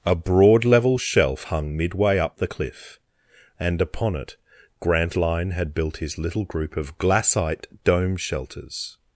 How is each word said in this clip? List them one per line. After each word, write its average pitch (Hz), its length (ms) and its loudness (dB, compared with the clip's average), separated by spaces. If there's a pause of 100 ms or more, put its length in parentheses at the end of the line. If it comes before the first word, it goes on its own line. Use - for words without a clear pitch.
A 95 120 2
broad 98 500 6
level 120 320 4
shelf 69 460 0
hung 76 320 -4
midway 92 440 0
up 80 180 -4
the 90 100 -4
cliff, - 560 -8 (580)
and 87 220 -2
upon 92 340 -2
it - 220 -10 (420)
Grantline 85 760 0
had 85 200 -4
built 80 260 -4
his 78 200 -8
little 90 260 -4
group 80 320 -6
of 76 220 -8
glassite 92 680 0 (160)
dome 92 340 2
shelters. - 840 -10 (160)